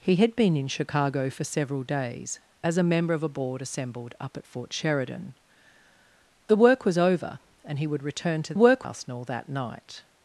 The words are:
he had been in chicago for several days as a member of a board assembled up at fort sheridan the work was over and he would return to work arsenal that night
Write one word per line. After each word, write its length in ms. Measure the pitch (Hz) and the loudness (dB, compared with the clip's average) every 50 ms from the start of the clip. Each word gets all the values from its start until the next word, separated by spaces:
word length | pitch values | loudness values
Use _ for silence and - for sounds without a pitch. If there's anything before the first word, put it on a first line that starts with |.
| - | 4
he 120 | - 185 | 2 4
had 200 | 170 226 233 226 | 4 4 4 4
been 220 | - 226 185 160 | 2 2 4 2
in 100 | 143 135 | 2 0
chicago 600 | 135 - - 147 - - 147 143 139 131 139 131 135 | -4 -4 -6 -4 -2 0 0 0 2 0 -2 -4 -4
for 140 | - - 156 | -4 -6 -8
several 400 | - - 156 147 127 143 135 127 | -4 -2 -4 -2 -2 -4 -6 -4
days 560 | - 147 139 131 120 120 135 - - - - _ _ _ _ - | -4 -4 -4 -4 -6 -8 -10 -10 -12 -12 -12 _ _ _ _ -4
as 160 | 165 165 185 | 0 0 2
a 100 | 180 175 | 2 2
member 240 | 170 170 170 165 170 | 2 2 2 0 -2
of 80 | 151 | -2
a 80 | 156 156 | -2 -4
board 320 | 135 139 135 127 127 131 | -4 -4 -6 -6 -6 -8
assembled 540 | 131 - - - 131 123 117 123 120 120 - _ | -8 -8 -6 -6 -6 -6 -8 -10 -12 -12 -12 _
up 160 | 131 135 - | -12 -10 -10
at 120 | 135 - | -14 -16
fort 260 | - - 123 120 - - | -12 -12 -12 -10 -8 -8
sheridan 600 | - - 160 151 139 127 123 120 120 - 139 131 _ _ _ _ _ _ - _ _ _ _ _ _ _ _ _ _ _ _ _ _ _ | -4 0 0 0 0 -2 -4 -8 -10 -12 -14 -16 _ _ _ _ _ _ -20 _ _ _ _ _ _ _ _ _ _ _ _ _ _ _
the 80 | - 214 | 2 6
work 300 | 202 233 247 262 - - | 8 8 8 6 6 2
was 120 | 202 170 | 0 2
over 420 | 175 175 185 185 165 - - - - _ _ _ _ - | 4 4 4 4 2 -2 -8 -10 -12 _ _ _ _ -10
and 140 | - 143 135 | -6 -4 -4
he 80 | 156 | -2
would 160 | 151 147 143 135 | -2 -4 -4 -4
return 380 | 147 - - - 175 160 156 151 | -6 -8 -4 -2 -2 -2 -2 -4
to 100 | - 156 | -4 4
work 300 | 196 226 240 262 254 | 6 8 8 6 4
arsenal 420 | - 120 117 - - - 127 123 123 | 0 -10 -10 -10 -10 -10 -10 -8 -6
that 220 | - 127 117 - | -6 -6 -6 -6
night 560 | - 139 139 127 110 - - _ - - - - _ _ _ | -6 -6 -4 -4 -6 -8 -12 _ -18 -20 -20 -20 _ _ _